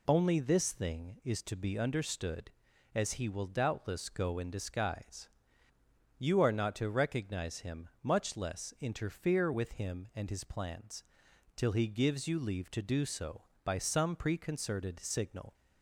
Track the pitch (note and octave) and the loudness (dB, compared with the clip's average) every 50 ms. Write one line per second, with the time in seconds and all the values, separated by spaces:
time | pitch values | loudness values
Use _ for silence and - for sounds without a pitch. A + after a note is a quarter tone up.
0 | _ - D3 E3+ F3+ F3+ E3+ D#3 B2+ B2 E3 F#3 - - - - F#2+ E2+ E2 E2 | _ 6 6 6 6 6 4 2 4 4 4 4 4 0 -2 0 -2 -2 -2 -4
1 | E2+ F2 G#2+ - _ C3+ A2+ - - - G#2+ F#2 F#2 G2 F#2+ A2 A2+ C3 C3+ D#3 | -6 -10 -12 -8 _ -2 -2 -2 -2 -6 -6 -2 -2 -2 0 0 0 0 0 -2
2 | D#3 - - - G2 F2 D#2+ - - - _ _ _ _ _ _ _ _ _ A2+ | -2 -2 -4 -2 -2 -2 -2 -4 -8 -14 _ _ _ _ _ _ _ _ _ 0
3 | G#2+ - - - B2 G#2+ G2 G2+ G2+ F#2 F#2+ B2 B2+ D3+ D#3 - - - F2+ E2+ | 0 0 0 -2 -2 -2 -2 -2 -4 -2 0 2 2 2 0 -2 -4 -4 -4 -4
4 | - - - - F#2+ F2+ F2 F2 F2+ F2+ F2 G2 - - - A#2 G#2+ F#2 E2 D#2+ | -6 -8 -2 0 0 0 0 -2 -4 -4 -6 -6 -8 -4 0 0 0 0 0 -4
5 | - - - - - - _ _ _ _ _ _ _ _ _ _ _ _ _ _ | -10 -16 -16 -18 -18 -18 _ _ _ _ _ _ _ _ _ _ _ _ _ _
6 | _ _ _ _ B2+ D3 F#3+ G3 E3+ B2 G#2+ G#2+ G#2 G#2+ G2 - A2 G#2 G#2 B2+ | _ _ _ _ 0 4 6 8 8 6 6 4 2 0 0 0 -2 0 4 2
7 | C#3+ - - B2 G2 G2 G#2 F#2 E2+ E2 - - - F2+ E2 E2 E2 - _ _ | 2 2 2 -4 -2 -2 -4 -4 -2 -4 -6 -6 -8 -8 -8 -8 -10 -16 _ _
8 | - B2+ E3 G3+ - - - A2 F#2+ E2 D#2+ - - - - _ D3 A#2+ G#2+ - | 0 2 2 2 2 -2 -4 -4 -4 -4 -4 -6 -10 -12 -10 _ -6 -6 -4 -4
9 | A2 G2+ - - - F3 F#3 F#3 F3+ E3 C3 A2+ A#2 - - - G#2 F#2 F2+ F2+ | -4 -6 -6 -2 0 2 4 4 4 2 2 0 -2 -2 -4 -4 -4 -4 -4 -6
10 | F#2 A2 _ G#2+ G2+ F#2 G2+ F#2 - _ - A2 F#2+ F2 E2 - G#2+ G#2 - - | -8 -10 _ -6 -4 -2 -4 -6 -6 _ -6 -4 -4 -4 -6 -8 -12 -12 -14 -14
11 | - _ _ _ _ - - _ _ - _ - B2+ A#2 F#2+ A2+ A2+ G#2+ G#2 A2+ | -14 _ _ _ _ -20 -20 _ _ -18 _ 0 0 2 4 4 2 2 2 2
12 | B2+ D3 C#3+ C#3 - D#3+ E3 E3 C3+ G#2+ F#2+ F2+ F2+ - - A2+ G#2 G2 B2+ C#3+ | 2 2 2 0 -2 -2 -2 0 0 0 -2 -2 -2 -4 -4 -6 -2 0 0 0
13 | C#3+ - - - E2+ D#2 - - - _ _ _ _ G2 F#2+ F2+ - - - D#3 | 0 0 -4 -6 -6 -6 -8 -10 -16 _ _ _ _ -2 0 0 0 0 2 2
14 | D#3 E3+ F3 - - D#3 E3 E3+ - - D#3 C#3 - - G#2 G2 F#2 F#2+ F2 - | 2 2 -2 -2 -2 -2 -2 -2 -2 -6 -6 -4 -4 -2 -2 -2 -2 -4 -6 -6
15 | - - - B2 G#2 - - F#2 G2 A2 _ _ _ _ _ _ | -6 -4 -2 -2 -2 -4 -6 -12 -12 -12 _ _ _ _ _ _